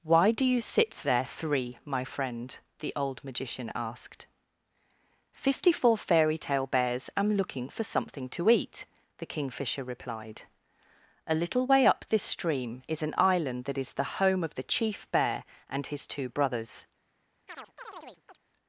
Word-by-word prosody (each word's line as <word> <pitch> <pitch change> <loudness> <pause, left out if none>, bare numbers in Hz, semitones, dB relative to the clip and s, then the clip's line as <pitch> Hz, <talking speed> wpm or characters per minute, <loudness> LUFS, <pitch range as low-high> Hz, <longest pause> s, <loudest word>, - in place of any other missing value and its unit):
''Why 165 +7 +6
do 265 - +2
you 250 -1 +3
sit 450 - +3
there - - +3
three 130 -6 -3
my 135 -3 -2
friend." 125 -2 -5 0.2
the 155 - -4
old 140 -2 -3
magician 130 -2 -4
asked. 115 0 -4 1.1
Fifty 275 +6 -1
four 245 -9 +6
Fairy 160 -6 +3
Tale 140 -3 0
Bears 125 -1 0
am 205 +1 +2
looking 140 -11 -2
for 225 - -4
something 135 -10 0
to 170 - +1
eat," 235 - +3 0.3
the - - -7
kingfisher 140 -2 -3
replied. 115 -3 -8 0.8
''A 160 - +2
little 250 +10 0
way 270 -1 +7
up - - +4
this 220 -3 +2
stream 130 -7 -1
is 160 -1 -1
an 155 - -2
island 155 -10 +2
that 140 -1 -4
is 135 -1 -3
the 140 - -3
home 190 -2 +3
of 160 - -5
the 130 - -6
chief 220 -2 0
bear - - +2 0.3
and 140 +1 -3
his 145 +1 -4
two 135 -3 -3
brothers. 125 -4 -1
140 Hz, 150 wpm, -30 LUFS, 130-190 Hz, 1.1 s, way